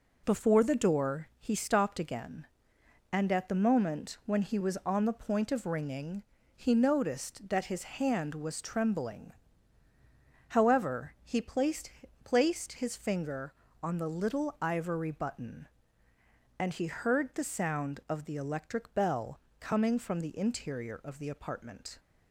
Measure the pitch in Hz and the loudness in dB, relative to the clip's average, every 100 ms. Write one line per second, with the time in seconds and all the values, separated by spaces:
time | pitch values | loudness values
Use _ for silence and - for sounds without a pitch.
0 | _ _ - 208 226 214 226 254 190 151 | _ _ 0 2 6 6 6 4 4 4
1 | 135 147 160 _ - 208 - 208 202 - | 0 -4 -10 _ -4 -4 2 2 2 -2
2 | 165 120 - - - _ _ _ _ _ | -6 -6 -8 -14 -16 _ _ _ _ _
3 | _ 190 196 185 185 190 214 254 180 151 | _ -2 2 0 0 2 4 4 4 -2
4 | - - - 208 185 214 190 180 - 196 | -8 -12 -2 0 0 0 0 -2 0 2
5 | 214 220 - 208 214 262 180 160 147 135 | 2 0 -2 0 0 -2 -2 -2 -2 -6
6 | 151 196 - _ _ _ - 233 262 294 | -6 -8 -12 _ _ _ 4 6 6 4
7 | 185 135 - - 202 190 190 185 - - | 2 -2 -8 -12 -2 -2 0 -6 -6 -2
8 | 269 220 147 151 156 - - 226 226 185 | 0 2 -2 -4 -6 -6 -4 0 2 0
9 | 120 98 - - _ _ _ _ _ _ | -2 -6 -16 -20 _ _ _ _ _ _
10 | - - _ - _ 240 220 254 151 123 | -20 -20 _ -20 _ 4 6 6 2 -4
11 | 139 - - 233 - - 285 320 - - | -8 -18 -2 -2 -2 0 0 0 -12 -20
12 | - _ - 247 311 339 - - 240 - | -20 _ 2 4 4 0 -10 -6 -6 -4
13 | - 185 151 135 139 _ _ _ 160 175 | -2 -2 -2 -6 -10 _ _ _ -4 -2
14 | 160 165 208 277 302 - 165 170 170 165 | -2 -2 -2 0 -2 -2 -2 0 -2 -2
15 | 160 151 143 - 117 147 151 _ _ _ | -4 -4 -6 -6 -12 -12 -18 _ _ _
16 | _ _ _ _ _ - 185 - 165 - | _ _ _ _ _ -6 -6 -2 -6 -2
17 | 233 262 262 - - - 170 151 143 143 | 0 2 0 -4 -6 -2 -2 0 -4 -6
18 | - 156 151 147 139 151 - 226 - - | -4 -6 -4 -6 -4 -4 -4 -8 -2 2
19 | 190 131 113 143 _ _ - 220 220 233 | 2 2 -4 -12 _ _ -2 2 2 0
20 | - 175 156 - 214 240 - 131 117 107 | -2 -2 -2 -2 -2 -2 -6 -6 -6 -8
21 | 139 139 147 143 - 117 117 98 - - | -10 -8 -8 -8 -8 -8 -10 -14 -16 -18
22 | _ _ _ | _ _ _